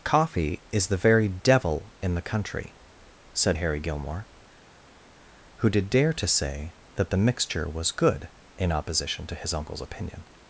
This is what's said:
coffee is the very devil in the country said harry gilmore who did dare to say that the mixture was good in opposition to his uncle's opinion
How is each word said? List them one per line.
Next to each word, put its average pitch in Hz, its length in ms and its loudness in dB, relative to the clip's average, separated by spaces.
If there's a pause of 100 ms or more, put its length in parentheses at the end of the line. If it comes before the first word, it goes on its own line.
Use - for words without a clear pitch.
coffee 90 680 0
is 107 160 0
the 98 100 0
very 113 300 6
devil 92 640 2 (100)
in 90 140 0
the 85 60 -2
country - 540 -6 (580)
said 87 240 2
harry 78 240 0
gilmore 76 480 -4 (1300)
who 113 140 2
did 101 200 0
dare 143 220 4
to 98 140 -4
say 73 480 -2 (200)
that - 160 -2
the 95 60 2
mixture 95 520 0
was 80 220 -4
good 98 380 0 (280)
in 90 140 0
opposition 78 560 -4
to 82 80 -8
his - 200 -6
uncle's 76 260 -8
opinion - 460 -12 (220)